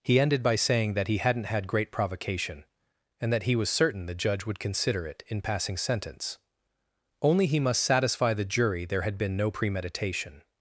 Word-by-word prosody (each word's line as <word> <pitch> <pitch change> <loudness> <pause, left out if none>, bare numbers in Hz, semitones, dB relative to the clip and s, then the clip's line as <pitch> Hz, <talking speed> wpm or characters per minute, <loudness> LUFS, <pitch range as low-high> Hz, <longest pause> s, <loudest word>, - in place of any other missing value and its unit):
He 125 +1 +6
ended 140 -1 +3
by 120 -2 +3
saying 110 -1 +3
that 100 -1 -1
he 110 - +1
hadn't 120 0 +1
had 105 -2 -2
great 110 +1 -1
provocation, 90 -6 -3 0.5
and 115 - -2
that 115 -3 +1
he 125 0 +2
was 110 -3 +1
certain 100 - +2
the 90 - -7
judge 100 +3 -1
would 105 -3 -5
consider 100 -1 -1
it - - -12
in 105 -2 -5
passing 100 -3 -2
sentence, - - -3 0.8
only 175 +7 +5
he 155 -1 +2
must 125 -4 +3
satisfy 130 -3 +3
the 105 -1 -3
jury 100 -4 +1
there 95 0 -1
had 100 +1 -3
been 100 -3 -2
no 105 +2 0
premeditation. 95 -2 -4
105 Hz, 190 wpm, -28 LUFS, 95-120 Hz, 0.8 s, He